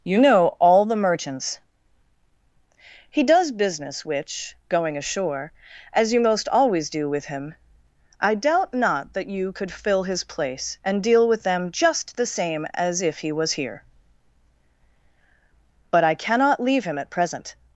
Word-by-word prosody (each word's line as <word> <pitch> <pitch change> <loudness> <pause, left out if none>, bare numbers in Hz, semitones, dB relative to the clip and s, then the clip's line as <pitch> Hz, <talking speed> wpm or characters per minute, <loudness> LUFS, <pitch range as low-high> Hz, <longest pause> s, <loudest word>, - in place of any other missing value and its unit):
You 190 +3 0
know 235 -10 +6
all 180 +4 +7
the 230 +1 -1
merchants 170 -10 -2 1.5
he 300 - +1
does 320 +3 +5
business 180 - -4
which, 150 -1 -6
going 165 -4 -1
ashore, 145 -1 -4 0.4
as 225 +1 +3
you 240 - +4
most 220 -3 +2
always 180 - +2
do 150 -2 -4
with 145 0 -4
him; 145 +1 -9 0.7
I 200 +2 +2
doubt 315 - +1
not 230 - -1
that 190 -1 -5
you 190 -1 -5
could 190 0 -8
fill 195 0 -1
his 185 -1 -3
place 130 +1 -6
and 195 +1 -1
deal 230 0 +5
with 225 -1 +1
them 180 -1 -1
just 330 - 0
the 245 - 0
same 170 -8 -3
as 175 +1 -1
if 155 -3 -2
he 155 - -5
was 160 +1 -1
here." 145 -5 -5 2.1
"But 170 -1 +5
I 160 -1 +4
cannot 240 - +2
leave 260 +1 +1
him 160 -4 -5
at 140 - -8
present." 175 -1 -4
185 Hz, 155 wpm, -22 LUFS, 155-225 Hz, 2.1 s, all